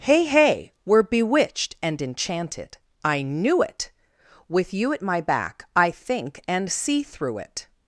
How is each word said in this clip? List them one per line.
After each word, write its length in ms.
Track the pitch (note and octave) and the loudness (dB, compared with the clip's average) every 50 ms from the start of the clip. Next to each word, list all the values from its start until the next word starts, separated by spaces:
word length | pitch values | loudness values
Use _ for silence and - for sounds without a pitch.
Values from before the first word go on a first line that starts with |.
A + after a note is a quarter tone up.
| - | 4
"Hey 200 | B3+ D4 E4 F4 | 4 4 4 4
Hey, 480 | G3+ B3+ D4+ D4+ C4 E3 F#2 D#2+ - _ _ _ | 4 4 4 6 4 4 0 -6 -16 _ _ _
we're 200 | F3+ G#3 A3 G#3+ | 4 4 4 4
bewitched 720 | - A#3 A#3 A3+ G#3+ C4 D4+ B3 - - - - - - _ | 4 2 2 2 4 4 2 2 2 -2 -8 -8 -8 -8 _
and 200 | - E3 D#3 C#3+ | -4 -4 -2 -2
enchanted, 800 | C#3+ B2+ B2 - - - F3+ E3+ E3+ D#3 - - D#2 - - _ _ _ _ _ | -4 -6 -4 -6 -6 -4 -4 -4 -4 -6 -8 -12 -12 -14 -16 _ _ _ _ _
I 180 | - D3+ D3+ C#3+ | -2 -2 -2 0
knew 400 | C3+ C3+ C#3 D#3 F#3 C4 F4+ F4+ | -2 -2 -2 0 2 2 2 2
it! 300 | - - - - - - _ _ _ _ _ _ _ _ - - _ | 0 -2 -4 -12 -12 -12 _ _ _ _ _ _ _ _ -20 -20 _
With 260 | _ E3 F#3 F3+ - | _ -2 -2 -2 -2
you 200 | - F#3+ A3+ C4+ | -4 -4 -2 -2
at 80 | D#4 - | -2 -4
my 200 | F#3+ G3 F3 E3+ | -2 -2 -2 -2
back, 440 | D#3 - C#3+ A#2+ F#2+ E2 - - - _ _ | 0 0 0 0 -2 -6 -10 -14 -20 _ _
I 160 | F3+ F3 F3 | 2 2 2
think 500 | - - - - B3+ A#3+ A#2 C#3 - - _ | 0 -6 -6 -6 -6 -4 -6 -10 -12 -12 _
and 240 | - F3+ F#3 G3 F3+ | -4 -4 -2 -2 -4
see 320 | - - - D4 C#4+ C#4+ | -6 -6 -2 -2 -2 -2
through 360 | C#4+ - - - D3+ B2+ A2 G2+ | -4 -6 -8 -6 -6 -6 -6 -8
it!" 280 | F2+ _ _ - - _ _ _ _ | -12 _ _ -14 -14 _ _ _ _